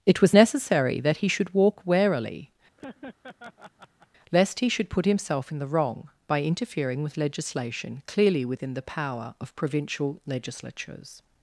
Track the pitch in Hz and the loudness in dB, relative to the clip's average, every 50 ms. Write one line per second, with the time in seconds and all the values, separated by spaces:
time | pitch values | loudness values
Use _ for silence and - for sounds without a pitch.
0 | _ 202 180 - 202 175 - 202 226 - - 277 - - 190 151 131 123 - 120 | _ 4 6 6 6 8 10 8 8 8 4 -4 0 2 2 2 2 2 0 0
1 | 123 147 156 - 208 185 - - 196 175 180 196 190 208 202 - _ 180 175 180 | 0 0 0 0 -2 -2 0 -2 -4 0 2 4 4 4 2 0 _ 0 2 4
2 | 202 202 170 123 110 107 90 - - _ _ _ _ _ _ _ - 269 - _ | 4 2 0 0 -4 -6 -10 -12 -16 _ _ _ _ _ _ _ -18 -18 -16 _
3 | - 262 - _ _ 262 - _ 240 233 _ _ - - _ _ - _ _ _ | -18 -18 -18 _ _ -20 -20 _ -20 -20 _ _ -20 -20 _ _ -20 _ _ _
4 | - _ _ _ _ - 170 175 196 - - - 247 240 - - 202 - - 196 | -20 _ _ _ _ 2 4 4 4 4 0 -2 -2 -2 0 -2 -4 -2 -2 0
5 | 170 196 202 202 - - 156 139 131 - 156 147 143 135 147 165 151 123 107 - | 2 2 0 0 -2 -2 -4 -4 -4 -6 -8 -8 -6 -2 0 0 0 0 -4 -8
6 | - - _ _ _ - 151 143 143 156 170 - 247 - - 160 143 127 127 139 | -14 -18 _ _ _ -2 -2 0 2 0 -2 -2 -4 -6 -4 -4 -4 -2 -2 -4
7 | 151 147 - 160 151 147 - - 156 - - 139 123 120 120 - - 117 117 139 | -6 -6 -4 -2 -4 -4 -4 -6 -10 -6 -6 -6 -6 -6 -8 -8 -10 -10 -12 -14
8 | _ - - 208 208 202 180 143 123 123 127 - - 135 127 135 - - - 160 | _ -6 0 2 4 4 4 2 -2 -2 -4 -6 -6 -8 -8 -8 -10 -8 -8 -6
9 | 147 139 123 120 113 120 - _ 127 - _ - 170 139 135 147 147 - - - | -6 -6 -6 -8 -10 -12 -12 _ -14 -14 _ -6 -4 -2 -2 -2 -4 -4 -6 -4
10 | 147 139 - - _ 147 135 127 117 135 135 - - 120 - - - - - - | -4 -4 -4 -8 _ -6 -6 -6 -6 -8 -12 -12 -14 -14 -12 -14 -14 -14 -14 -18
11 | - - - - _ _ _ _ | -18 -20 -20 -20 _ _ _ _